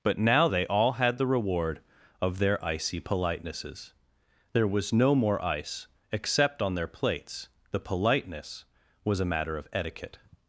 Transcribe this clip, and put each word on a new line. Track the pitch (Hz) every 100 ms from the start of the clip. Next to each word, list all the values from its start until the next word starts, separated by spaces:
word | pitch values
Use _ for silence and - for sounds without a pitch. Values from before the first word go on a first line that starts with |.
But | 107 98
now | 110 131 160
they | 92 90
all | 101 120
had | 120 123 123
the | 131
reward | 131 101 87 80 78 _ _ - _
of | 92 92
their | 98 101
icy | 85 78 - 87
politenesses: | - 95 87 82 85 - 78 71 - _ _ _ _ _ _
there | 117 107
was | 101 95
no | 113 131
more | 139 110 101
ice, | 87 76 - - - _ _
except | 107 - - 143 -
on | 98
their | 90 82
plates, | - 123 76 - - - _ _
the | 98
politeness | - 92 107 135 98 76 - - - _ _ _
was | 104 95
a | 90
matter | 80 78 78
of | -
etiquette. | 98 82 - - - _ -